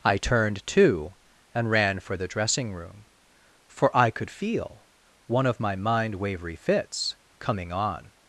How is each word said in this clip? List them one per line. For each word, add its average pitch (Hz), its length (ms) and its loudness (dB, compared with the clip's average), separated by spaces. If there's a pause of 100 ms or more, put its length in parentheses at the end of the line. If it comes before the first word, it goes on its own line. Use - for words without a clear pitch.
I 101 140 2
turned 107 480 0
too 98 480 2 (400)
and 117 160 -2
ran 104 300 2
for 95 180 -6
the 92 100 -4
dressing 107 460 -2
room, 92 320 -14 (640)
for - 280 0
I 123 140 6
could - 220 -6
feel - 560 -6 (400)
one 127 200 2
of 123 140 0
my 101 160 0
mind 110 400 0
wavery 87 400 -4
fits - 640 -2 (200)
coming 90 360 -4
on. 92 360 -4 (180)